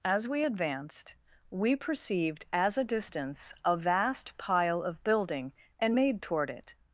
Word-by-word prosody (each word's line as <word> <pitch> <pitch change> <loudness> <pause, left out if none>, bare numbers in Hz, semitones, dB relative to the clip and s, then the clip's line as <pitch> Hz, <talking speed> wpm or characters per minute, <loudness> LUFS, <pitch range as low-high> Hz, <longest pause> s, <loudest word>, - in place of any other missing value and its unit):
As 200 +5 +2
we 290 +3 0
advanced, 155 - -3 0.4
we 220 +8 +2
perceived 195 - +1
as 190 +5 +2
a 265 - +2
distance 160 - -2
a 175 0 +4
vast 185 +10 +1
pile 175 -2 +1
of 170 -3 -6
building, 170 -12 0 0.3
and 225 +2 +3
made 260 -4 +3
toward 150 -7 -2
it. - - -14
185 Hz, 145 wpm, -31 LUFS, 165-225 Hz, 0.4 s, a